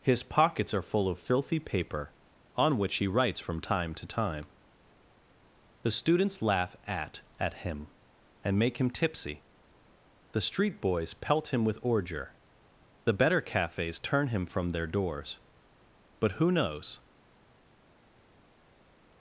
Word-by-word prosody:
His 125 -2 +3
pockets 160 -5 +3
are 100 - +2
full 100 +1 0
of 90 - -2
filthy 135 +6 +1
paper 85 - -4 0.4
on 150 -6 +4
which 100 -1 +1
he 100 - +2
writes 95 - +2
from 80 -1 -5
time 85 -4 -1
to - - -9
time. 75 -1 -2 1.4
The 115 - +2
students 190 - +3
laugh 95 -4 +2
at - - -5 0.2
at - - 0
him 75 -1 -8 0.5
and 100 +1 +1
make 120 +3 +2
him 130 -2 +3
tipsy; 125 - -1 0.9
the 110 - 0
street 200 - +1
boys 85 -4 0
pelt 150 0 0
him 115 -3 +3
with 110 -1 +1
ordure; 100 -10 -1 0.8
the - - +5
better - - +5
cafes 85 0 -1
turn 140 0 +1
him 100 -6 -1
from 90 0 -3
their 85 -1 -2
doors. 95 +1 -3 0.8
But 105 -3 +1
who 165 - +5
knows? 150 - 0
100 Hz, 135 wpm, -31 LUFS, 85-135 Hz, 1.4 s, the